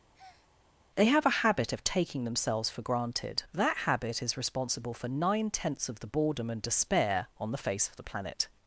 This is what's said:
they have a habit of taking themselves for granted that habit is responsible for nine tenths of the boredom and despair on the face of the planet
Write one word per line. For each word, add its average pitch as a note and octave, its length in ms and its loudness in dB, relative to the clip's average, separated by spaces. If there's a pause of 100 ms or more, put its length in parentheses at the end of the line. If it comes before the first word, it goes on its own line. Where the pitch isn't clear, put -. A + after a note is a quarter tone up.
(960)
they G#3 120 6
have D4 180 6
a - 160 2
habit G3+ 320 2
of B2 100 -6
taking - 420 0
themselves A2+ 440 0
for - 140 -6
granted A#2+ 600 -2 (100)
that A#3+ 260 2
habit A#2+ 440 0
is A#2+ 140 -2
responsible B2 560 -2
for A#2+ 160 -6
nine G3 420 0
tenths - 380 -2
of A2+ 100 -8
the A#2 80 -8
boredom C#3+ 420 0
and A2+ 140 -4
despair G#2+ 640 2 (140)
on A2 100 -2
the - 60 -2
face - 320 -2
of - 80 -16
the - 60 -14
planet - 440 -6 (200)